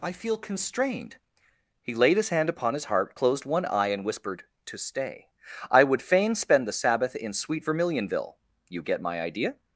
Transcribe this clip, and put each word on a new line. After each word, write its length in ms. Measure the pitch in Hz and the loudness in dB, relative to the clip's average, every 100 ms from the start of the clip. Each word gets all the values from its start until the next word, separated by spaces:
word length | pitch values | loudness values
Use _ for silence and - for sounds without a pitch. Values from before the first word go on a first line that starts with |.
I 80 | 170 | -8
feel 260 | 180 226 220 | -6 -4 -4
constrained" 800 | 220 190 - - 269 185 - - _ _ _ _ _ _ | -4 -6 -4 -2 -2 -4 -10 -18 _ _ _ _ _ _
he 140 | - | -8
laid 220 | 113 127 196 | 4 6 6
his 120 | 208 | 2
hand 200 | 165 156 | 0 0
upon 240 | 170 117 | 0 -2
his 120 | 110 | -2
heart, 320 | - 98 98 | 0 0 0
closed 320 | - 123 139 | 2 2 2
one 200 | 135 165 | -2 -2
eye, 240 | 185 101 101 | 0 0 0
and 160 | 101 | -2
whispered 400 | 98 104 101 90 - _ - | -4 -6 -8 -10 -14 _ -18
"to 100 | 98 | -14
stay. 500 | - 131 131 - _ _ - - - | -10 -8 -8 -10 _ _ -20 -16 4
I 140 | 127 | 6
would 180 | 139 131 | 8 4
fain 320 | - 185 214 | 2 2 2
spend 320 | 226 - 143 110 | -2 2 2 2
the 60 | |
sabbath 420 | - 127 117 127 | -2 0 0 -2
in 180 | - 110 | -4 -8
sweet 300 | 98 - 156 | -8 -6 -6
Vermilionville. 760 | 156 156 175 147 98 85 53 - _ _ _ | -4 -2 -2 -2 -2 -4 -6 -14 _ _ _
You 120 | 87 | -10
get 200 | 78 90 | -4 -4
my 200 | 87 85 | -4 -4
idea?" 360 | 85 95 170 285 _ | -6 -4 -6 -6 _